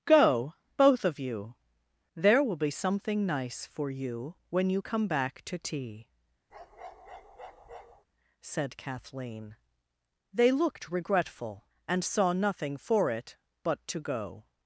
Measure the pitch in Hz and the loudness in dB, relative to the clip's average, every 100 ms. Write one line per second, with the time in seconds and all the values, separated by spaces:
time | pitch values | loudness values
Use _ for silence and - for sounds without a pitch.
0 | - 311 196 120 135 - _ - 277 247 | 8 8 8 4 -2 -10 _ 6 6 6
1 | 185 143 127 110 107 - _ _ _ _ | 0 -2 -4 -4 -8 -14 _ _ _ _
2 | _ - 196 247 277 160 151 - 190 196 | _ 2 4 6 2 0 -2 0 -2 0
3 | - 208 196 143 127 - - - 143 135 | -2 -2 0 -2 -4 -8 -12 -6 -6 -4
4 | 131 117 135 - _ 180 190 190 - 220 | -6 -6 -8 -12 _ 0 0 0 -2 -2
5 | 214 151 131 - - 175 - 147 123 107 | 0 0 -2 -6 -10 -10 -6 -8 -8 -12
6 | - _ _ _ _ - - - - - | -20 _ _ _ _ -20 -20 -18 -18 -18
7 | - - - - - - - - - - | -20 -20 -20 -20 -20 -20 -20 -20 -20 -20
8 | _ _ _ _ - - 135 - - 127 | _ _ _ _ -10 -6 -6 -8 -12 -12
9 | - 131 127 110 107 110 _ _ _ _ | -12 -10 -10 -10 -14 -18 _ _ _ _
10 | _ _ _ 190 240 269 330 - - 175 | _ _ _ 2 4 4 0 -2 -6 -6
11 | 165 190 165 - 113 101 _ _ - 180 | 0 0 0 -8 -10 -10 _ _ -4 -2
12 | 175 - 185 180 202 - 147 139 - 220 | 0 2 2 2 -2 -2 -6 -8 0 2
13 | 156 113 - - _ _ 170 147 - 165 | 2 -2 -8 -20 _ _ -4 -4 -4 -8
14 | 147 123 101 98 _ _ | -4 -4 -6 -10 _ _